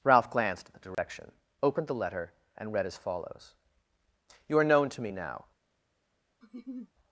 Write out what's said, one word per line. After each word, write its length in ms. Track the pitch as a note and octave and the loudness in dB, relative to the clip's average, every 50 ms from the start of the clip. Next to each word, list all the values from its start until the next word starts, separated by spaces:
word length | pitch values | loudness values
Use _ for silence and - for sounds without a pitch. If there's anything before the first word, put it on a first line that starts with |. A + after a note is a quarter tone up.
| _ | _
Ralph 280 | C3+ C3 A#2+ A#2 A#2+ | 8 8 8 6 4
glanced 380 | - B2 A2+ G2+ F2+ - - - | 0 0 0 0 -2 -4 -10 -20
at 40 | - | -20
the 160 | - - F#2 | -20 -16 -8
direction, 420 | F#2 F#2 E2 - - - D#2 D2 _ _ _ _ _ _ | -6 -6 -6 -6 -10 -16 -16 -20 _ _ _ _ _ _
opened 240 | - C#3+ C3+ E3+ D#3+ | 0 0 0 0 -4
the 160 | C#3+ C#3 A#2 | -4 -4 -4
letter, 320 | G2 F2 F#2+ F2+ E2+ F2 _ _ _ _ _ | -4 -4 -4 -6 -8 -10 _ _ _ _ _
and 160 | - G#2+ A2 G#2+ | -12 -10 -4 -4
read 140 | G2+ F#2 | -4 -4
as 100 | F#2 F2 | -4 -8
follows: 580 | - - G2 F2+ F2 E2 - - - - - _ _ _ _ _ _ _ _ _ _ _ _ _ _ _ _ - - _ | -8 -8 -6 -6 -6 -8 -12 -14 -18 -20 -20 _ _ _ _ _ _ _ _ _ _ _ _ _ _ _ _ -20 -20 _
'You 100 | - D3+ | 0 2
are 60 | D3+ D3+ | 2 4
known 260 | D3+ D3+ D3 C#3+ C3 | 6 4 4 4 0
to 120 | - - | -4 -8
me 100 | A#2+ G#2 | -8 -8
now. 360 | G2 F#2+ E2+ C#2+ A#1 - - _ _ _ _ _ _ _ _ _ _ _ _ _ _ _ _ _ _ _ A#3+ _ - A#3+ - C4 B3 B3+ G#3+ _ _ _ _ _ | -8 -8 -8 -8 -10 -12 -16 _ _ _ _ _ _ _ _ _ _ _ _ _ _ _ _ _ _ _ -20 _ -20 -18 -16 -14 -14 -14 -16 _ _ _ _ _